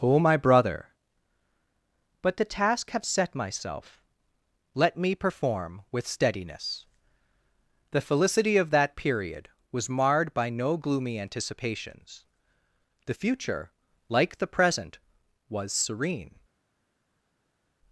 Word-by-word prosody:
O 130 +4 +6
my 160 0 +6
brother! 130 -3 +5 1.4
But 185 0 +1
the 220 - +2
task 215 +3 0
have 230 -2 -3
set 180 -4 +1
myself 100 -7 -7 0.7
let 165 +5 +3
me 185 +2 0
perform 115 - -3
with 120 -1 -4
steadiness. 95 - -2 1.1
The 145 - +2
felicity 195 +10 +3
of 185 -5 +4
that 145 -1 +4
period 110 - -3 0.2
was 125 0 -3
marred 140 +5 +2
by 120 -1 0
no 125 +8 -1
gloomy 135 -7 -2
anticipations. 110 +2 -7 0.8
The - - -3
future, 255 +6 -3 0.4
like - - +2
the - - -2
present, 180 -2 +1 0.5
was 100 -2 -5
serene. 145 +10 -2
145 Hz, 105 wpm, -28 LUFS, 120-180 Hz, 1.4 s, O